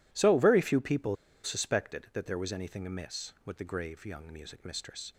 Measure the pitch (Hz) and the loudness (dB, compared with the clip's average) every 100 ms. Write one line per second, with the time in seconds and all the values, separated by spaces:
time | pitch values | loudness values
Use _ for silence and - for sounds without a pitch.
0 | _ - 208 156 190 226 - 135 - 143 | _ 4 6 8 8 6 4 0 2 -2
1 | 107 101 _ _ - - - 107 - 73 | -2 -6 _ _ -8 -6 0 0 -2 -12
2 | - 107 98 90 92 95 90 104 92 92 | -8 -8 -4 -4 -4 -6 -8 -8 -8 -8
3 | 78 - - _ - 92 92 92 82 80 | -8 -10 -12 _ -14 -10 -6 -6 -6 -10
4 | 107 80 80 80 76 - 90 - - - | -12 -12 -12 -14 -14 -14 -10 -10 -10 -14
5 | - | -14